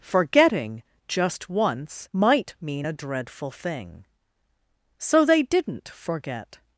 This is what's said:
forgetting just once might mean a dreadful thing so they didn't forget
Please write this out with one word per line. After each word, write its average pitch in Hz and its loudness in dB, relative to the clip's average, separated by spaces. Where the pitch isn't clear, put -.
forgetting 170 2
just - -4
once 160 -4
might 214 2
mean 143 -6
a 156 -4
dreadful 139 -8
thing 95 -10
so 311 4
they 311 4
didn't 262 -2
forget 139 -8